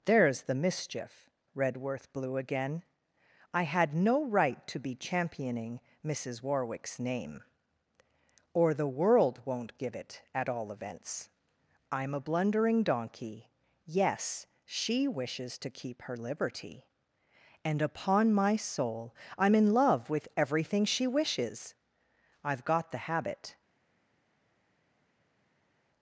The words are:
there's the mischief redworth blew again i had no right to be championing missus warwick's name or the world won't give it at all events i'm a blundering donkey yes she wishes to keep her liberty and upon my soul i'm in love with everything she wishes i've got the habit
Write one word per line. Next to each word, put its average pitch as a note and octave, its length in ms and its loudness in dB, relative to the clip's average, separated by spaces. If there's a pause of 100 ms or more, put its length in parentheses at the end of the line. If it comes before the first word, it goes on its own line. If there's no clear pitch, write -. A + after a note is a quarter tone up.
there's F#3+ 380 6
the C3 120 0
mischief - 720 -4 (260)
redworth C3 560 -4
blew C3 260 -4
again C3+ 460 -2 (680)
i F3 100 0
had D#3+ 300 2
no A3+ 300 4
right G3 440 2
to - 120 -8
be B2+ 160 -6
championing B2 840 -4 (220)
missus C3 400 -6
warwick's C3 580 -4
name A2+ 440 -6 (1080)
or E3+ 200 4
the D3 140 -2
world D3 580 2
won't B2 320 -6
give A#2+ 160 -6
it - 280 -14 (120)
at C3 140 0
all A2+ 240 -6
events - 580 -12 (600)
i'm C3+ 220 -4
a C#3+ 60 -4
blundering G#3+ 600 2
donkey A#2 680 -4 (360)
yes E3 600 -2 (180)
she B3+ 420 -2
wishes B2+ 520 -6
to C3 120 -8
keep - 320 -12
her B2+ 140 -8
liberty B2 680 -6 (800)
and D3+ 180 0
upon G3 500 2
my G3+ 240 4
soul A#2 580 -4 (240)
i'm G3+ 160 4
in G#3+ 200 6
love A3+ 340 4
with D3+ 200 -2 (100)
everything D#3+ 480 2
she - 200 0
wishes A#3+ 680 -2 (680)
i've C#3 220 -2
got E3 280 0
the A#2 140 -8
habit - 500 -4 (2500)